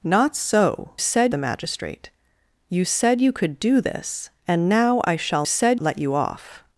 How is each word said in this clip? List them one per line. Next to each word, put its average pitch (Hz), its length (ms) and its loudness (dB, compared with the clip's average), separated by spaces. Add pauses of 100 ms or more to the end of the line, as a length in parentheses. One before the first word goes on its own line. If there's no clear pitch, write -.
"Not 214 320 2
so," - 640 0
said 233 360 0
the 147 60 -2
magistrate, 127 720 -8 (580)
"you 180 160 0
said 240 360 2
you 262 120 4
could 156 260 -4
do 247 220 2
this, - 480 -8 (180)
and 175 220 2
now 240 360 2
I 165 120 0
shall 147 300 -2
said 240 360 0
let 156 180 -2
you 139 160 -2
off." - 500 -4 (140)